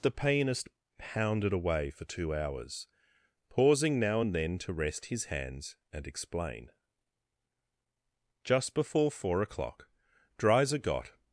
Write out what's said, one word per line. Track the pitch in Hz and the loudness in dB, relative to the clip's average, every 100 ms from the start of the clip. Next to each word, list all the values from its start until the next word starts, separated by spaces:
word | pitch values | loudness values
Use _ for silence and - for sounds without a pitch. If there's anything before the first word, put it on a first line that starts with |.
The | 139 | 0
pianist | - 143 143 139 123 - _ _ - | 0 2 2 2 -2 -6 _ _ -18
pounded | - 113 110 107 101 | -8 -2 0 2 2
away | 95 85 80 71 | 2 2 0 -2
for | - | -8
two | - - 80 | -12 -6 -2
hours, | 76 73 67 62 - - _ _ _ _ _ _ | -2 -2 -6 -10 -14 -16 _ _ _ _ _ _
pausing | - 139 143 156 135 | 4 6 6 4 2
now | 104 110 | 2 2
and | 113 | 2
then | 85 80 90 | 0 0 -2
to | - | -4
rest | 82 76 - - | -2 -4 -4 -8
his | 120 | -8
hands | - 71 65 67 - - _ | -4 -6 -6 -10 -14 -18 _
and | 76 73 | -12 -10
explain. | - - 85 82 57 60 _ _ _ _ _ _ _ _ _ _ _ _ _ _ _ _ _ | -12 -8 -6 -6 -8 -16 _ _ _ _ _ _ _ _ _ _ _ _ _ _ _ _ _
Just | - 127 - | 0 0 2
before | - 151 156 151 | -2 0 2 2
four | - 95 87 | 0 -2 0
o'clock, | 104 - 62 - - _ _ _ _ - | 0 -4 -8 -8 -20 _ _ _ _ 0
Dreiser | 110 120 139 147 | 4 4 4 0
got | - 65 - _ _ | 0 -2 -4 _ _